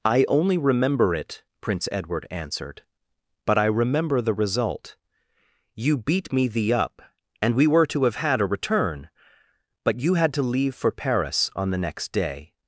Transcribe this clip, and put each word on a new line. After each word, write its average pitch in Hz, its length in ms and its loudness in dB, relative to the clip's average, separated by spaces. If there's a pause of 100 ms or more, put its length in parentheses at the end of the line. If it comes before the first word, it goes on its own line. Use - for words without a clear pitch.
"I 120 240 4
only 180 300 2
remember 131 560 2
it," - 300 -8 (180)
Prince 95 300 -4
Edward 85 400 -6
answered, 73 520 -10 (640)
"but 104 120 2
I 104 80 2
remember 127 560 2
the 110 120 0
result. 101 640 -2 (800)
You 139 220 0
beat 170 340 -2
me 131 160 2
thee 110 240 0
up, 113 300 -2 (400)
and 113 140 2
we 139 120 4
were 160 200 6
to 135 180 0
have 117 100 2
had 143 260 -2
a 101 40 4
return, 92 640 -2 (760)
but 117 160 0
you 160 160 0
had 165 200 2
to 143 80 0
leave 131 320 -2
for - 160 0
Paris 95 640 -2
on 95 160 0
the 92 60 0
next 87 340 -4
day." 76 420 -4 (160)